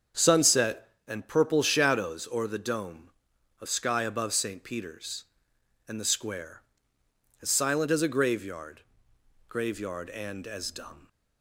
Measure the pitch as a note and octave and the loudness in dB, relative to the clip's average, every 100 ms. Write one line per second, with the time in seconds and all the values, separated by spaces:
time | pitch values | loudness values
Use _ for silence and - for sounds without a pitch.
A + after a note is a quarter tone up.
0 | _ - - E3 D3+ C3+ A2+ - - _ | _ 2 6 8 6 6 2 -2 -14 _
1 | - A2 - D#3 D#3 D#3 C3+ D3+ C#3+ B2 | -10 -10 0 2 4 4 4 4 4 4
2 | F2+ E2 - A#2+ A2+ G#2 G#2+ A2+ F#2+ D#2+ | 0 -8 -6 -4 -4 -4 -2 -4 -4 -12
3 | D#2+ _ _ _ _ _ - - B2 A#2 | -20 _ _ _ _ _ -6 -4 0 0
4 | A2+ G#2+ A2 - A2 F#2 - A#2+ F#2 D#2+ | 0 -2 -2 -2 -2 -8 -8 -8 -8 -12
5 | - - - _ _ _ _ _ - A2 | -12 -12 -14 _ _ _ _ _ -10 -4
6 | G2+ - A2 F#2 D#2+ - _ _ _ _ | -2 -2 -2 -8 -10 -18 _ _ _ _
7 | _ _ _ _ - - C#3 D3 D3+ D#3 | _ _ _ _ -2 2 2 2 2 2
8 | D#3 C3 C3 A2+ G2 E2 D#2 - _ _ | 2 2 2 2 -4 -10 -14 -18 _ _
9 | _ _ _ _ _ A#2 A#2 G2+ G2+ F2 | _ _ _ _ _ -4 -4 -4 -6 -6
10 | E2+ A2 G#2 G2 G2+ G2+ E2 - D#2+ D2+ | -10 -10 -8 -10 -10 -8 -10 -10 -16 -18
11 | - _ _ _ | -20 _ _ _